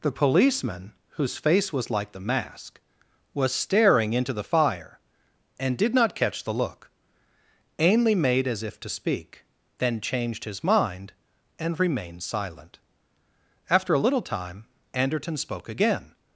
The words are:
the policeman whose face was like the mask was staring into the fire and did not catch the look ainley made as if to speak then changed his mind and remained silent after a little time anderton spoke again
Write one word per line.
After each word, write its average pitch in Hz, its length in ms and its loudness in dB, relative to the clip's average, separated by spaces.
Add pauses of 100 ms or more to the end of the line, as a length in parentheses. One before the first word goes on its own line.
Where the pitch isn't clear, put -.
the 151 100 0
policeman 131 840 0 (140)
whose - 280 -4
face 190 340 2
was 127 200 -4
like 104 200 -2
the 95 80 -12
mask 107 640 -6 (520)
was 131 200 0
staring 147 600 4
into 127 200 0
the 107 100 -4
fire 104 560 0 (600)
and 131 180 0
did 214 160 2
not 240 220 2
catch - 280 0
the 110 100 -4
look 110 380 -4 (840)
ainley 214 380 4
made 131 320 2
as 113 160 -2
if 104 160 -8
to 107 100 -12
speak - 560 -6 (320)
then 120 240 0
changed 120 440 -4
his 104 180 -8
mind 107 500 0 (460)
and 160 200 -2
remained 95 440 -2
silent 87 560 -6 (920)
after 180 240 2
a 143 60 4
little 160 240 2
time 92 440 -8 (260)
anderton 143 440 -2
spoke - 320 -8
again 147 460 -2 (200)